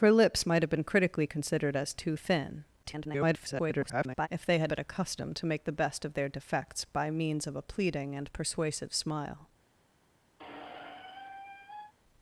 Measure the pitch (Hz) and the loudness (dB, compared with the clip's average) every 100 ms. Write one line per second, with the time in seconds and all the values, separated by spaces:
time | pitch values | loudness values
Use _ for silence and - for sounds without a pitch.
0 | 214 220 208 - 175 165 156 165 156 208 | 10 10 8 6 4 4 4 2 4 4
1 | 180 - 151 156 - 156 151 139 143 - | 4 2 0 0 0 2 2 0 -2 -4
2 | - 151 - 175 135 151 - _ - 151 | -2 -2 2 2 0 -8 -16 _ -12 -8
3 | 151 143 160 156 - 175 160 147 135 160 | -4 2 4 2 -2 -2 0 0 0 -2
4 | - - 156 170 - 170 156 - 147 - | -2 -2 -2 -2 2 2 2 -2 -4 -4
5 | 185 - 135 143 165 151 - 147 147 - | -4 -4 -6 -4 -2 -2 -4 -2 -2 -2
6 | 147 147 143 139 - 147 - - - 143 | -6 -2 -4 -6 -2 -4 -2 -10 -6 -2
7 | 151 160 160 151 147 143 - - 185 147 | -2 0 0 0 -4 -8 -6 -2 0 0
8 | 139 143 143 - 156 - 156 - - - | -6 -6 -8 -6 -4 -2 -2 -2 -4 -4
9 | - 151 143 147 151 _ _ _ _ _ | -2 -4 -6 -10 -18 _ _ _ _ _
10 | _ _ _ _ - - 719 - - 740 | _ _ _ _ -18 -14 -14 -14 -16 -16
11 | 762 762 784 784 807 807 807 831 831 _ | -18 -18 -16 -16 -18 -20 -18 -18 -18 _
12 | _ _ | _ _